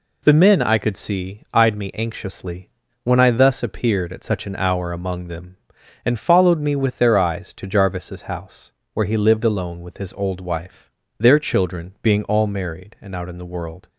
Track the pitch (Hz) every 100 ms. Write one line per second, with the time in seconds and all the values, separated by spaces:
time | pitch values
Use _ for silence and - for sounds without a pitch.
0 | _ _ - 151 190 180 123 110 110 98
1 | - 98 92 104 _ 113 113 104 98 -
2 | 113 - 101 - 92 87 90 _ _ _
3 | - 123 127 117 135 - 113 - 120 98
4 | 87 95 - 107 104 98 95 90 87 87
5 | 92 90 87 85 90 92 _ _ _ _
6 | - 120 - 175 185 165 147 143 135 -
7 | 120 104 87 85 92 - 98 101 98 92
8 | - 95 - 85 92 - - _ _ -
9 | 98 107 104 110 113 101 90 87 87 -
10 | 95 - 98 92 90 80 82 _ _ _
11 | _ _ 117 151 - 110 92 90 87 _
12 | 110 104 - 107 107 98 92 82 101 -
13 | 98 92 87 87 87 87 82 87 _